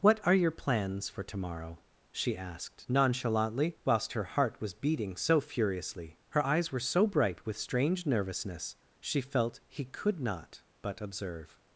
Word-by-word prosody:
"What 215 Hz, +2 st, +8 dB
are 180 Hz, -, +7 dB
your 180 Hz, -3 st, +6 dB
plans 100 Hz, -10 st, -1 dB
for 100 Hz, -, -7 dB
tomorrow?" 85 Hz, -4 st, -7 dB, 0.3 s
she -, -, 0 dB
asked 90 Hz, +3 st, -9 dB
nonchalantly, 125 Hz, +2 st, +3 dB
whilst 110 Hz, +2 st, +3 dB
her 110 Hz, -5 st, -1 dB
heart 140 Hz, +10 st, +1 dB
was 105 Hz, -3 st, -3 dB
beating 110 Hz, -, -1 dB
so 160 Hz, -, +5 dB
furiously, 90 Hz, -, -3 dB
her 150 Hz, -, +4 dB
eyes 150 Hz, +4 st, +2 dB
were 130 Hz, -, -1 dB
so 175 Hz, -, +4 dB
bright 130 Hz, -, +1 dB
with 110 Hz, -1 st, -3 dB
strange 155 Hz, +11 st, +1 dB
nervousness, 100 Hz, -, -1 dB, 0.2 s
she 145 Hz, -, 0 dB
felt 125 Hz, -3 st, 0 dB
he 140 Hz, -, -6 dB
could 180 Hz, +8 st, -1 dB
not 105 Hz, -, -5 dB, 0.2 s
but 100 Hz, +2 st, -5 dB
observe. 95 Hz, -5 st, -7 dB
115 Hz, 160 wpm, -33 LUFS, 95-145 Hz, 0.3 s, What